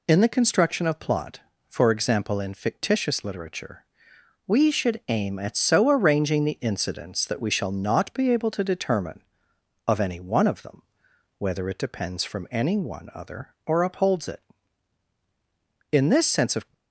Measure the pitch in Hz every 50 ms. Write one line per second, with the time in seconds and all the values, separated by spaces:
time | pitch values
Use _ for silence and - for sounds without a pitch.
0 | _ - 156 175 220 233 - 254 240 - - - 170 160 - - 175 160 156 _
1 | - - 117 82 73 67 - - _ _ _ _ _ _ - - 131 113 110 107
2 | - - 117 104 98 - 104 101 98 98 98 - - 120 - _ - - 202 -
3 | - 156 143 - - 101 92 87 82 80 - - - - - - _ _ _ _
4 | _ _ - - _ _ _ _ _ - 196 269 311 302 294 - - 247 220 -
5 | _ - 113 107 101 98 98 95 98 104 - - - - - 175 226 285 285 262
6 | 208 156 147 147 151 143 151 151 147 151 - _ - 113 101 - - 101 82 -
7 | 78 90 - - - - 107 - 117 107 - - 104 95 98 98 95 104 113 147
8 | 202 - _ - 262 254 240 226 226 220 - - 190 190 185 180 - - 120 104
9 | 90 80 - - _ _ _ _ _ _ _ _ _ _ _ _ _ - 110 98
10 | 101 90 90 87 90 90 104 139 214 202 107 - - - - - _ _ _ _
11 | _ _ _ _ _ _ _ _ 101 95 90 95 92 95 92 - - - - -
12 | 92 87 92 87 - - - 101 87 - - 113 117 160 202 214 175 113 78 -
13 | - 110 - 90 87 - 85 95 - _ _ _ _ - 156 170 175 185 - -
14 | 196 196 190 175 - - 80 - _ _ _ _ _ _ _ _ _ _ _ _
15 | _ _ _ _ _ _ _ _ _ _ _ _ _ _ _ _ _ _ - 139
16 | 135 151 233 320 330 - - - 127 110 - 113 - _ _ _ _ _